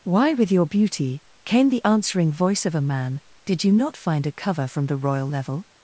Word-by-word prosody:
"Why 245 - +3
with 230 -8 +1
your 180 -2 +4
beauty," 155 -8 -1 0.2
came 250 +7 +4
the 250 -4 0
answering 190 -6 +2
voice 185 +6 0
of 170 -3 -1
a 155 - 0
man, 135 -1 -3 0.3
"did 190 -4 -1
you 200 - +4
not 265 +9 +2
find 150 -4 -2
a - - -4
cover 150 -7 -4
from 140 +2 -3
the 145 0 -2
Royal 135 0 -2
Level?" 140 +5 -6
170 Hz, 215 wpm, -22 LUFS, 140-205 Hz, 0.3 s, your